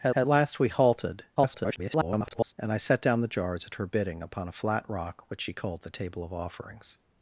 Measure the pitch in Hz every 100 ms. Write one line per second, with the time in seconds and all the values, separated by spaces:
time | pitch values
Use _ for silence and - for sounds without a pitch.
0 | - 127 131 147 147 - 127 - 127 117
1 | 87 90 - - 135 - 95 - 95 160
2 | 117 107 - - - - 110 107 - 131
3 | 131 117 117 - 90 87 - - 95 107
4 | 95 82 82 - 90 - 107 107 - 98
5 | 85 - _ 98 - 85 104 85 85 -
6 | 92 90 85 87 87 - - 110 - -
7 | _ _